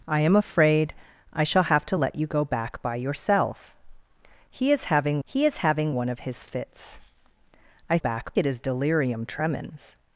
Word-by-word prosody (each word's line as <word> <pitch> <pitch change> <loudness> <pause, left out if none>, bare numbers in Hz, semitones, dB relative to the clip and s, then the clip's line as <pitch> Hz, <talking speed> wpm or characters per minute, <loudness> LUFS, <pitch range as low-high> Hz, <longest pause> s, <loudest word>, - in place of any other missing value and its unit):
"I 155 -1 +1
am 160 +6 +5
afraid 155 -6 +4 0.4
I 155 - +1
shall 180 +5 +4
have 150 -3 +3
to 190 - 0
let - - -1
you 155 0 -1
go 150 -1 0
back 115 -4 -5
by 120 -1 -3
yourself. 145 - -1 0.8
He 265 +3 0
is 290 - +2
having 145 -2 +1
he 275 - 0
is 300 - +1
having 155 -2 +1
one 125 0 -1
of 125 -1 -5
his 130 -2 -7
fits. - - -9 0.9
I 170 - +3
back 115 -8 -4
it - - +3
is 130 -4 -2
delirium 130 -3 -1
tremens." 150 -1 -6
150 Hz, 170 wpm, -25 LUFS, 130-160 Hz, 0.9 s, am